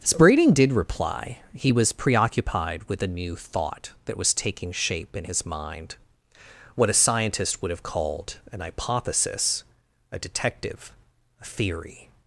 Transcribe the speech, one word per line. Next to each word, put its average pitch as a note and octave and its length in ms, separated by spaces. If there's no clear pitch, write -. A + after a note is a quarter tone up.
Brading B3+ 360
did C3+ 200
reply; - 640
he - 180
was A#2 220
preoccupied G#2+ 920
with F#2+ 140
a G2 60
new F2 280
thought - 560
that - 120
was F#2+ 160
taking F#2+ 380
shape - 440
in F2+ 100
his F2 220
mind D#2+ 500
what A2 140
a G#2 40
scientist A2 680
would F2 100
have E2+ 120
called D2+ 540
an G#2 80
hypothesis; - 1040
a - 80
detective, - 720
a - 40
theory. E2 640